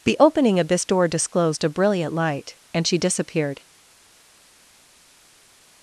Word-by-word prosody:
The - - +1
opening 280 - +5
of 170 - 0
this 180 0 +1
door 185 -3 +2
disclosed 165 -1 -1
a 165 - +1
brilliant 180 -1 -1
light, 160 -4 -4 0.2
and 165 -1 0
she 180 - +2
disappeared. 165 -5 -2
170 Hz, 125 wpm, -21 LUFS, 160-185 Hz, 0.2 s, opening